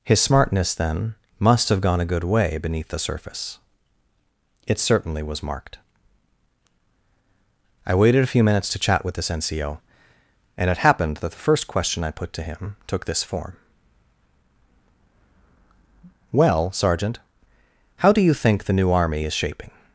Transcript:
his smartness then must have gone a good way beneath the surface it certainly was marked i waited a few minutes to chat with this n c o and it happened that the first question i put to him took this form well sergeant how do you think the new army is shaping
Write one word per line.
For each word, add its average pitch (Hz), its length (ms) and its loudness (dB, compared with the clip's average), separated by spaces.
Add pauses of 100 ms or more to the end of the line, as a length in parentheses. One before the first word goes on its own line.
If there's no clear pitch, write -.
his - 180 4
smartness 131 520 2
then 92 420 -4 (240)
must 117 300 4
have 98 120 2
gone 90 180 2
a 87 60 0
good 85 180 -2
way 90 360 0
beneath 80 280 -4
the 80 120 -8
surface - 600 -10 (1040)
it - 140 -2
certainly 82 420 0
was 76 220 -8
marked 73 340 -10 (2000)
i 92 100 0
waited 120 280 4
a 127 100 -4
few 120 100 6
minutes 104 260 2
to - 80 -6
chat - 260 0
with 90 120 -6
this - 140 -6
n 80 120 -4
c 78 200 -6
o 73 180 -6 (760)
and 90 140 0
it 87 80 0
happened 80 400 2
that 82 140 -6
the - 120 -20
first 151 240 0
question 87 360 -4
i 78 60 -4
put - 240 -10
to 82 80 -8
him 85 360 -10 (100)
took - 200 -6
this - 180 -4
form 80 320 -8 (2750)
well 95 400 2
sergeant 101 460 0 (800)
how 196 160 4
do 214 80 6
you 175 140 6
think 107 320 2
the 95 120 2
new 92 140 4
army 80 340 0
is 78 80 -4
shaping - 400 -6 (220)